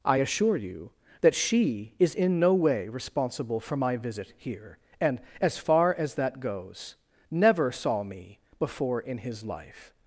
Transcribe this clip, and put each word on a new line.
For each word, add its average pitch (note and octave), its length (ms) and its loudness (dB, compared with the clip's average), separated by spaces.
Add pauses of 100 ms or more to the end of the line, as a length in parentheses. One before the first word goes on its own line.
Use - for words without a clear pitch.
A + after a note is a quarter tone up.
I C3+ 140 4
assure F#3 420 2
you F#2 340 -8 (300)
that D#3 120 8
she B2 640 0
is E3+ 160 4
in F3+ 260 2
no F3+ 140 6
way C#3 340 2
responsible B2 720 -4
for - 160 -6
my B2+ 200 0
visit A2 420 -8
here, G#2+ 400 -10 (220)
and, C#3 200 0 (220)
as F3 160 0
far E3+ 360 4
as D3+ 200 -4
that C3+ 260 -4
goes, F#2+ 560 -8 (340)
never E3+ 420 2
saw A2 320 -2
me F#2+ 360 -14 (200)
before B2+ 400 -2
in B2 200 -8
his G#2+ 240 -10
life. E2 500 -12 (120)